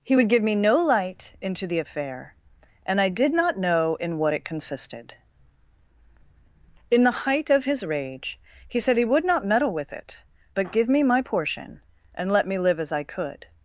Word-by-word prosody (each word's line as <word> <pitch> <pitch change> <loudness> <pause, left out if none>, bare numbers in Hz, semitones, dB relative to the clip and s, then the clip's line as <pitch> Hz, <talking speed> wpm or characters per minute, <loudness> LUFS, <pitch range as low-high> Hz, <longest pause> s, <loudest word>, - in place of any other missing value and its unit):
He 265 - +2
would 255 -4 +5
give 235 -1 +4
me 215 -1 +1
no 210 +5 +4
light 220 - 0
into 190 0 -3
the 170 -1 -2
affair, 145 -4 -8 0.5
and 190 +1 +1
I 195 - +3
did 265 +11 +1
not 335 0 +2
know 165 -3 +1
in 170 -1 -5
what 155 -1 +1
it 150 - -4
consisted. 140 -7 -3 1.8
In 240 +1 +6
the 245 - +6
height 275 +5 -1
of 280 -1 +4
his 280 -6 -1
rage, 140 -5 -6 0.3
he 240 - -2
said 245 +1 +3
he 240 - +4
would 295 +8 +2
not 345 - +1
meddle 235 +7 +2
with 150 -3 -6
it, - - -13 0.3
but 195 -2 -2
give 230 +2 +2
me 285 +2 +4
my 255 -1 +4
portion, 155 - -4 0.3
and 185 +2 -4
let 205 - +4
me 190 0 -3
live 180 -2 +1
as 160 0 -3
I 150 -1 -2
could. - - -8
195 Hz, 195 wpm, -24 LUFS, 165-255 Hz, 1.8 s, In